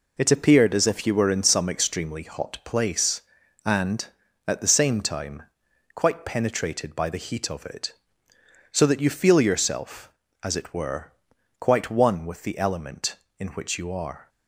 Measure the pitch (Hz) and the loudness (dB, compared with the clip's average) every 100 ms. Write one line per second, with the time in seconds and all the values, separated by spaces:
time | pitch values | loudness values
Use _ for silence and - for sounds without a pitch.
0 | _ - 143 143 - 143 110 101 110 101 | _ -2 2 4 8 8 8 4 0 0
1 | 113 104 98 95 95 101 90 85 - - | 0 2 4 2 2 2 0 -2 -4 -4
2 | 80 78 78 - - - - 117 110 85 | -6 -8 -12 -8 -8 -8 -6 -2 -2 -2
3 | - - _ _ _ _ 107 101 92 110 | -2 -4 _ _ _ _ 0 0 0 -4
4 | - _ _ _ - 110 101 - 147 110 | -8 _ _ _ -6 -2 2 2 2 0
5 | - 76 71 71 - _ _ _ _ - | -4 -6 -8 -12 -18 _ _ _ _ 0
6 | 165 - - 120 113 - 85 - 78 76 | 0 0 -6 -2 -2 -2 -6 -6 -10 -4
7 | 82 85 - 80 - 76 - - - _ | -4 -4 -8 -8 -6 -8 -12 -12 -12 _
8 | _ _ _ _ _ _ _ - 147 139 | _ _ _ _ _ _ _ 2 2 4
9 | 143 - 190 170 110 90 - 64 69 - | 0 2 6 6 6 2 -2 -4 -10 -16
10 | - _ _ _ 95 85 - 85 71 71 | -20 _ _ _ -6 -6 -6 -6 -6 -6
11 | - _ _ _ _ _ - 123 - 113 | -10 _ _ _ _ _ 2 2 2 2
12 | 120 90 82 85 104 - 98 90 73 58 | 2 2 -8 -10 -10 -4 -4 -4 -10 -8
13 | - - _ _ 98 - - - 87 92 | -8 -8 _ _ -10 -10 -8 -8 -6 -6
14 | 76 - - _ | -8 -10 -20 _